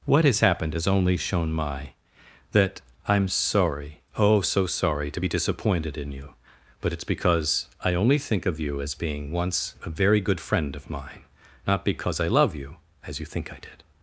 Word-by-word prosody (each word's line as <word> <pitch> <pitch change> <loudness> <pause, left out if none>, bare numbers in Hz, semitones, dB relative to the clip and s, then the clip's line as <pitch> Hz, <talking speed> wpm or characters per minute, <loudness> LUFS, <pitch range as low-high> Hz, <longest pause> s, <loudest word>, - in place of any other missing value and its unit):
What 150 +3 +5
has 130 -8 +5
happened 80 -1 +3
has 85 +1 -2
only 95 -2 +3
shown 85 -2 -1
my 75 -4 -4 0.6
that. 100 -2 +3 0.3
I'm 100 -1 +3
sorry, 75 -4 0
oh, 105 -1 +5
so 95 +3 +2
sorry 75 -4 -1
to 80 - -6
be 90 +1 0
disappointed 80 -6 -1
in 70 -1 -6
you, 70 +1 -12 0.5
but - - -1
it's - - -7
because 80 -3 +1
I 90 - +1
only 120 +11 +4
think 110 - -2
of 80 -4 -1
you 70 -2 -3
as 70 0 -4
being 75 -3 -5
once 85 +1 -1
a - - -7
very 100 +6 +3
good 95 -3 -1
friend 70 0 -1
of 70 - -13
mine, - - -9 0.4
not 100 -2 +1
because - - -1
I - - +1
love 80 - +4
you 70 +4 -10 0.3
as - - -6
you - - -7
think - - -7
I - - -14
did. - - -17
85 Hz, 195 wpm, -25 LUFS, 75-95 Hz, 0.6 s, What